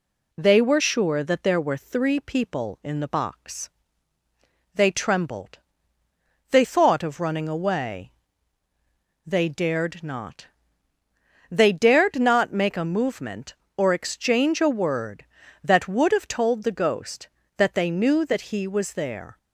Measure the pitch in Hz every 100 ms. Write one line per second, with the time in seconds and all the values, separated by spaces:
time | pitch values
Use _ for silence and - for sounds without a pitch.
0 | _ _ _ - 185 208 233 294 - -
1 | 175 147 147 175 196 175 147 139 - 254
2 | 262 285 - 262 233 139 113 92 143 147
3 | 147 156 110 - - - - _ _ _
4 | _ _ _ _ _ _ _ - 202 -
5 | - 185 165 110 95 - _ _ _ _
6 | _ _ _ _ _ 262 254 349 311 160
7 | 160 143 170 156 156 156 190 175 120 95
8 | 92 _ _ _ _ _ _ _ _ _
9 | _ _ 160 185 170 143 165 160 170 170
10 | 160 131 104 - - _ _ _ _ _
11 | _ _ _ _ _ 175 214 170 226 277
12 | 392 269 247 240 220 190 196 196 165 190
13 | 262 - 120 98 127 _ _ - 190 180
14 | - - - 233 285 320 320 226 170 131
15 | 113 101 _ _ - _ - 180 - 202
16 | 330 214 - - 226 233 226 185 165 110
17 | - - - _ _ - 196 - 175 170
18 | 240 302 320 208 - 214 190 202 190 -
19 | 143 104 87 - _